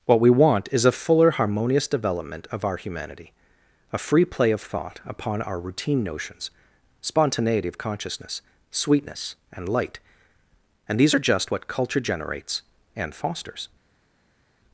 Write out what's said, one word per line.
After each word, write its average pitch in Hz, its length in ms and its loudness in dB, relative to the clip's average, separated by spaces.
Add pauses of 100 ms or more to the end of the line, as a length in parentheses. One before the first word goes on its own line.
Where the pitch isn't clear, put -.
What 120 140 6
we 120 120 8
want 123 400 6
is 120 120 2
a 127 80 8
fuller 165 400 4
harmonious 117 560 0
development 87 640 -4
of 110 140 -4
our 95 120 -2
humanity, 80 560 -10 (600)
a - 60 -2
free 165 260 4
play 123 280 2
of 107 100 -2
thought 85 440 -8
upon 107 360 -6
our 92 180 -6
routine 113 420 -2
notions, - 480 -8 (520)
spontaneity 117 680 2
of 85 100 -8
consciousness, - 640 -8 (300)
sweetness - 640 0 (160)
and 90 160 -8
light; 110 320 -2 (880)
and 107 100 -2
these 147 160 6
are - 80 2
just 110 320 0
what - 180 -4
culture 131 340 -2
generates 76 600 -6 (320)
and 80 220 -8
fosters. - 540 -8 (1040)